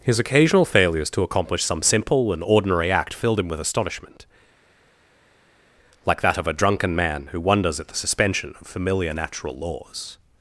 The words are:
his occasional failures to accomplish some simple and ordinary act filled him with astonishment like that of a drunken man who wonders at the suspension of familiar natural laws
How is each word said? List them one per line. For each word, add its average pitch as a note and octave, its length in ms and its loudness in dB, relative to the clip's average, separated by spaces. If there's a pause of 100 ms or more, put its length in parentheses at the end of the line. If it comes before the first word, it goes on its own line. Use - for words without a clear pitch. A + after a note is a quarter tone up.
his A#2 160 2
occasional D#3+ 460 4
failures E2+ 460 2
to G2+ 120 0
accomplish F2 400 -2
some E2 200 -2
simple A2+ 500 2
and E2 100 -4
ordinary F#2 480 4
act F2+ 220 0
filled A2+ 260 0
him F#2 80 -4
with D#2+ 120 -6
astonishment - 680 -6 (1800)
like - 160 0
that F#2 180 2
of D#2+ 80 -4
a E2 60 -2
drunken G2 420 0
man D#2 380 -2
who F2 80 -6
wonders F2+ 400 0
at - 80 -14
the - 80 -12
suspension - 640 -4
of - 60 -20
familiar F#2 460 -2
natural D#2 440 -8
laws - 640 -10 (220)